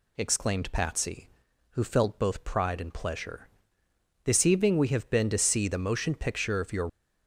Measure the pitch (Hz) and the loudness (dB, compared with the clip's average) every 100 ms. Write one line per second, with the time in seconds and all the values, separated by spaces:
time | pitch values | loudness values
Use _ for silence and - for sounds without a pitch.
0 | _ - 110 - 110 95 90 - 82 - | _ -8 -2 -2 0 -2 -2 -2 -2 -2
1 | 90 95 - _ _ _ _ - 113 127 | -6 -8 -16 _ _ _ _ -4 0 2
2 | 107 - 101 - - 104 90 87 82 - | 2 0 -2 -2 -4 -2 -2 -4 -8 -6
3 | - 80 - - - _ _ _ _ _ | -6 -6 -10 -14 -20 _ _ _ _ _
4 | _ _ - 120 165 185 208 170 139 131 | _ _ 0 2 4 4 4 4 4 0
5 | - 117 107 104 - 117 98 92 95 117 | 2 2 2 2 2 2 0 0 -2 -2
6 | - 147 - - - 101 92 95 85 _ | -2 -2 -4 -4 -2 -2 -2 -4 -4 _
7 | _ _ | _ _